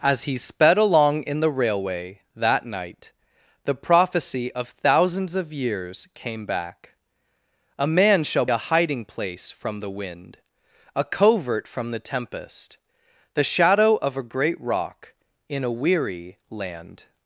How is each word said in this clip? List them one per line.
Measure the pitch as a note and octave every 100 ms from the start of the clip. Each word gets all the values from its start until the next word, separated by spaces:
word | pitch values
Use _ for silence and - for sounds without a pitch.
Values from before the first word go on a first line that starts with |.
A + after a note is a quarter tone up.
As | C#3+ C#3
he | - B2+
sped | - - D#3 F#3
along | G#3+ E3 D3 D3+
in | C#3 D3+
the | D#3
railway | C3+ A#2 G2+ F#2+ F2+ F2+ G2 _
that | A2+ A2+ B2+
night, | A#2+ G2+ F2+ - - _ _ _ _ _
the | -
prophecy | C3+ - E3+ F3+ F3 - C3 B2
of | B2+ A#2+
thousands | - C#3+ D3 F3+ F3+ F#3+
of | F#3 D#3+
years | D3+ B2 G2+ F2+ F#2+ -
came | - A#2+ A2 G2+
back: | F#2+ F2 - - _ _ _ _ _ _ _ _ -
"A |
man | D3 E3 G#3 F#3+
shall | D3+ D3 B2
a | A#2
hiding | - E3 E3+ C3
place | A2 - G2+ F2+ -
from | - A2+ G#2
the | G2+
wind, | G2 F#2+ F2 F#2+ - _ _ _ _ _
a | -
covert | D3 - G#3 A3+ B2+ G#2+ -
from | - A#2
the | A#2
tempest, | - C3 A#2+ F2+ F2 - - - _ _ _ _ _
the | -
shadow | C#3+ - E3+ G3+ A3 A3
of | C#3 C3
a |
great | A#2+ C3 D3+ E3
rock | A#2+ G2+ E2+ - - _ _ _ _
in | C#3
a | B2+
weary | A#2 D3+ F3+ A#2+ F2+ F2 F#2+ _
land." | A2 F#2 E2+ F2 F#2 - _